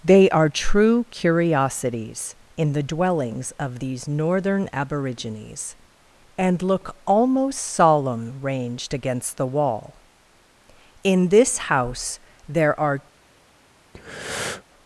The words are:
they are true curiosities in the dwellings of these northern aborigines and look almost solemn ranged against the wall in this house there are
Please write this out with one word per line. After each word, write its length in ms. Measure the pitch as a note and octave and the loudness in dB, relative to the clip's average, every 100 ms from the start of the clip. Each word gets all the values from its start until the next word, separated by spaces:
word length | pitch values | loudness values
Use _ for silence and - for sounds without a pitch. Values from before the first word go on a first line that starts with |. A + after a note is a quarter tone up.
they 260 | E3 G3 F#3+ | 8 8 8
are 200 | D#3+ D#3 | 4 2
true 560 | - - G3+ A3 A#3+ A#3 | 2 4 6 6 2 -2
curiosities 1200 | - F3 E3 E3+ D3 C3+ - B2+ A#2 A2 A2+ - - - - | -2 0 2 2 2 0 -2 -4 -4 -8 -10 -12 -14 -16 -4
in 160 | D3+ | -2
the 100 | C#3+ | -2
dwellings 680 | C#3+ D#3+ F#3 E3+ B2 B2+ B2+ - | -4 -2 0 0 -2 -6 -10 -8
of 220 | C#3 B2 | -8 -6
these 280 | C3 B2+ D3 | -8 -8 -6
northern 640 | D3 D#3 F#3+ F#3+ G3 G3 | -2 0 0 0 -2 -2
aborigines 1040 | C3 C#3 D3 C3+ A#2 A#2 G#2+ A2+ - - - _ _ _ _ _ - | -6 -4 -4 -6 -8 -10 -12 -14 -14 -14 -16 _ _ _ _ _ -2
and 260 | F#3 F3+ | 0 0
look 320 | F#3 F#3+ - - | 0 -2 -2 -10
almost 540 | - G3+ B3+ C4 C4+ C4 | 0 2 4 2 0 -4
solemn 760 | - - E3 D3+ C3+ A#2 A2+ C3+ | -8 4 6 6 2 -4 -8 -8
ranged 520 | C3+ C3+ A#2+ A#2+ - | -6 -4 -6 -8 -8
against 420 | C3+ C3 B2 - | -6 -4 -4 -6
the 120 | - C3+ | -6 -4
wall 540 | C#3 C#3+ G#2+ - - _ _ _ _ _ _ _ - - - | 0 -2 -4 -10 -20 _ _ _ _ _ _ _ -20 -20 -6
in 260 | G3 F#3 F3+ | 0 2 6
this 280 | G3+ C4 - - | 6 4 0 0
house 500 | C#3+ B2 B2+ - - - _ - | 0 0 -6 -10 -10 -18 _ -4
there 320 | D3+ D3+ - | 0 2 2
are 220 | D3 C#3 - _ _ _ _ _ _ _ _ - - - - - - - _ _ | -2 -2 -8 _ _ _ _ _ _ _ _ -20 -18 -16 -12 -8 -8 -10 _ _